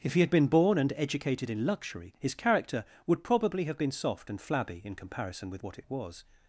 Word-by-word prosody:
If 145 Hz, -2 st, -3 dB
he 180 Hz, -, +8 dB
had 175 Hz, -, +4 dB
been 160 Hz, -5 st, +7 dB
born 170 Hz, +7 st, +6 dB
and 140 Hz, 0 st, +2 dB
educated 145 Hz, -3 st, -2 dB
in 110 Hz, +3 st, -2 dB
luxury, 95 Hz, -, -5 dB
his 135 Hz, -1 st, -2 dB
character 150 Hz, -, +1 dB, 0.2 s
would 170 Hz, -1 st, +2 dB
probably 215 Hz, -7 st, +2 dB
have 155 Hz, 0 st, -5 dB
been 145 Hz, -3 st, 0 dB
soft 135 Hz, -2 st, -4 dB
and 100 Hz, -2 st, -8 dB
flabby 105 Hz, -, -3 dB
in 100 Hz, -1 st, -10 dB
comparison 95 Hz, 0 st, -8 dB
with 95 Hz, 0 st, -12 dB
what 100 Hz, -2 st, -11 dB
it -, -, -16 dB
was. 110 Hz, -11 st, -8 dB
135 Hz, 220 wpm, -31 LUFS, 100-165 Hz, 0.2 s, he